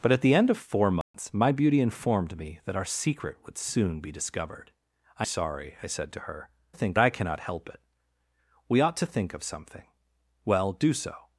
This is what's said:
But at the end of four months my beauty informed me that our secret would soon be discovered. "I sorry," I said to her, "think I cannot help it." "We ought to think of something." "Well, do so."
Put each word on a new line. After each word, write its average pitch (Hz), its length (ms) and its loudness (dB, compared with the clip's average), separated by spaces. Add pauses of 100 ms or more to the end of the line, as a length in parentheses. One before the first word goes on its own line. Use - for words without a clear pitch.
But 120 100 4
at 131 100 4
the 135 120 6
end 220 160 6
of 226 80 2
four 101 340 2
months - 420 -4
my 117 180 4
beauty 143 280 4
informed 104 580 0
me 80 280 -10
that 95 100 -4
our 95 100 -2
secret - 600 -4
would - 120 -14
soon 87 440 -2
be 78 100 -10
discovered. - 600 -8 (480)
"I 110 80 0
sorry," 76 580 -4
I 82 60 -10
said 76 260 -6
to - 80 -10
her, - 280 -12 (220)
"think 101 260 -2
I 120 100 6
cannot 85 300 -4
help - 300 -8
it." - 100 -20 (880)
"We 123 140 4
ought 165 160 2
to - 100 -2
think 95 260 -2
of - 120 -12
something." - 400 -12 (600)
"Well, 98 280 2
do 135 200 2
so." - 460 -8